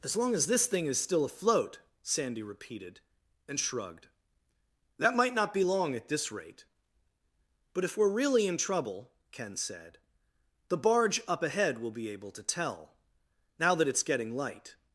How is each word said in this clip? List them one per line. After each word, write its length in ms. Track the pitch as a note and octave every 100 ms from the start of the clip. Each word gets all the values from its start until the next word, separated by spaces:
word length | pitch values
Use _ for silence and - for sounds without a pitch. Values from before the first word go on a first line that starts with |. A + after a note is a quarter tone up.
"As 120 | -
long 180 | G#3 B3
as 140 | G#3 D#3
this 180 | A#3+
thing 220 | - F#3 D#3
is 120 | B2+
still 240 | - F3
afloat," 540 | C3+ - G#3 G3+ G#2 - _ _
Sandy 400 | - - C3 A2+
repeated, 600 | G#2 G2+ - A2 F#2 G2 _ _ _ _ -
and 120 | C#3
shrugged. 480 | - B2 F#2+ E2 - _ _ _ _ _ _ _ _ -
"That 180 | A3
might 200 | B3 B3
not 180 | A#3+ G#3
be 100 | G3
long 320 | F3+ F#3+ E3+
at 140 | A#2+ -
this 240 | D3+ -
rate." 320 | G#2 D#2+ - - _ _ _ _ _ _ _ _ _ _
"But 100 | F3+
if 140 | F3+ -
we're 120 | G#3
really 380 | G#3 C#4+ B3 G3+
in 80 | E3+
trouble," 560 | - F#3 A#2+ F#2+ B2+ _ _
Ken 260 | - G#2+ F#2+
said, 400 | - F2+ E2 - _ _ _ _ _ _ _
"the 80 | F3
barge 440 | G#3 A#3 A3 - -
up 160 | E3
ahead 360 | D#3 F#3+ F#3 A2+
will 140 | A#2
be 180 | A2+ A2
able 220 | G2+ G2+
to 120 | G#2
tell, 540 | - - D#3+ F2+ D#2 _ _ _ _ _ _ -
now 160 | E3+
that 140 | F3 D3
it's 160 | B2
getting 320 | - C3 A2+ A#2+
light." 400 | C3+ - - - _